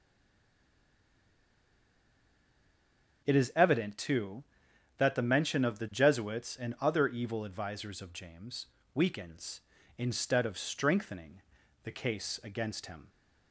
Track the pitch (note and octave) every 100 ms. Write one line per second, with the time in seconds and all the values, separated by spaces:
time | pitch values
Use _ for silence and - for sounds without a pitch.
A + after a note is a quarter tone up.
0 | _ _ _ _ _ _ _ _ _ _
1 | _ _ _ _ _ _ _ _ _ _
2 | _ _ _ _ _ _ _ _ _ _
3 | _ _ - C#3 B2 D#3+ F3+ B2 G#2 -
4 | - C3 G2 G#2+ - _ _ _ _ -
5 | C3+ C3+ A#2+ C3 D#3+ D3 B2 G#2 A2+ -
6 | C#3+ B2 G#2 A2+ - - A#2 - C#3+ E3
7 | C#3 A#2+ A#2 A2+ G#2 F2+ G2+ G#2 G#2+ F#2+
8 | F#2 F2 F2+ E2 A2 - - _ _ B2+
9 | F3+ - F2 E2 - - _ _ _ -
10 | B2 A2+ - B2 A#2 F#2+ - - C#3 G3
11 | - F#2 D#2 F#2+ _ _ _ _ - -
12 | C3 G#2+ - - A2 G2+ A2 - - D#2+
13 | C#2 _ _ _ _